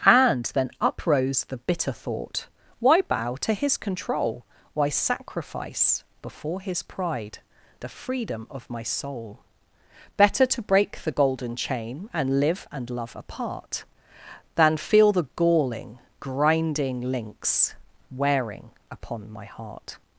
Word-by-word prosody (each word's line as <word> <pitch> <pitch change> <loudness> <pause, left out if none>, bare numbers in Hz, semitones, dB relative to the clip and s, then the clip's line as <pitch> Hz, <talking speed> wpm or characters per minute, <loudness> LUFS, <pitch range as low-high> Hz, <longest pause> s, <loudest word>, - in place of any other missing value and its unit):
And 150 - +7
then 130 -2 +1
uprose 135 -4 +2
the 130 - -7
bitter 170 +8 -1
thought, - - -6 0.3
"Why 295 +9 +7
bow 120 - -2
to 220 - +1
his 285 +6 +1
control? 180 - -3 0.3
Why 145 -1 +1
sacrifice, - - +1 0.2
before 170 +5 -7
his 185 -2 -3
pride, 140 - -5 0.4
The - - -7
freedom 235 - -5
of 135 -4 -12
my 120 -1 -6
soul? 115 -1 -5 0.8
Better 205 +6 +7
to 255 -1 0
break 200 -1 +2
the 155 - -3
golden 130 -4 +1
chain, 130 - -5
And 135 0 +1
live 160 +6 +1
and 130 -4 -7
love 120 -1 -6
apart, - - -7 0.7
Than 155 -1 +6
feel 215 +6 +6
the 180 -5 +1
galling, 140 -9 +1 0.2
grinding 145 -1 +1
links 125 -4 +1 0.3
Wearing 135 -5 -1 0.2
upon 110 -2 -10
my 110 0 -12
heart." - - -13
140 Hz, 125 wpm, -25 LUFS, 120-180 Hz, 0.8 s, And